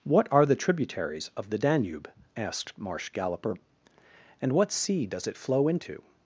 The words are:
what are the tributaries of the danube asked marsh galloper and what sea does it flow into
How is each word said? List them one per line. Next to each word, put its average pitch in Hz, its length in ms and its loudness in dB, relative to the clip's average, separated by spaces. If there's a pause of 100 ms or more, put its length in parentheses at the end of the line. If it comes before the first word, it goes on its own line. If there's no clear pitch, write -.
what 165 280 4
are 143 140 8
the 135 100 4
tributaries 87 800 -2
of 101 120 -8
the 107 80 -2
danube 107 520 0 (260)
asked - 420 -8
marsh 92 320 -8
galloper 95 460 -4 (880)
and 131 120 0
what 185 180 4
sea 180 340 0
does 92 220 -6
it - 100 -6
flow 139 300 2
into 165 360 -4 (220)